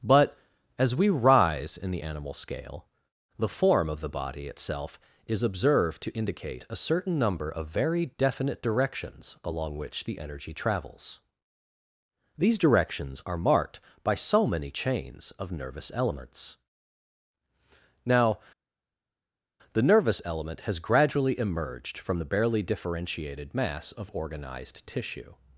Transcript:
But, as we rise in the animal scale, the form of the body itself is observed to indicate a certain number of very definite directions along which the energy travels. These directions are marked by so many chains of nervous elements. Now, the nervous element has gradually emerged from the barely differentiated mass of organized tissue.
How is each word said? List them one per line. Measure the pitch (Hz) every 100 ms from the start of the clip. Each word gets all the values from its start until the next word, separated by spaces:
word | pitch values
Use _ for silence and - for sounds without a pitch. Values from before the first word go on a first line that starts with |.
But, | 107 139 143 - _ _ _ -
as | 127
we | 127 208
rise | 156 120 131 85 73 76 -
in | 95
the | 90
animal | 78 76 71
scale, | - - 65 65 65 _ _ _ _ _ -
the | 110
form | - 190 127 78
of | 76
the | 76
body | 71 69 71 71
itself | - - 73 73 - _ _ -
is | 110
observed | 113 92 135 139 85 -
to | - 113
indicate | 104 87 76 64 -
a | 110
certain | - 170 190 160
number | 113 85 76
of | 82 78
very | 87 147 170 160
definite | - 135 - 139 -
directions | 120 110 135 - 78 - - -
along | 90 80 78 73
which | 71 - -
the | -
energy | 73 73 -
travels. | 78 113 98 - - - - _ _ _ _ _ _ _ _ _ _ _ -
These | 190 220
directions | 160 104 82 - 69 67 -
are | 85
marked | 101 123 - - _ _
by | - 101
so | - 214 180
many | 85 71
chains | - 127 120 65 - -
of | - 92
nervous | 82 65 65 -
elements. | - 123 71 64 - - - _ _ _ _ _ _ _ _ _ _ _ _ _ _ 120
Now, | 123 117 107 - _ _ _ _ _ _ _ _ _ _ _ _
the | 110
nervous | 135 214 135 -
element | 85 82 78 80
has | - 87
gradually | 80 120 151 143 131 -
emerged | 107 82 80 64 - -
from | - 90
the | 73
barely | 98 117 113
differentiated | 92 104 87 85 87 - 73 71 73
mass | 127 113 73 -
of | - 101
organized | 87 78 76 69 64 - - -
tissue. | - - - - - _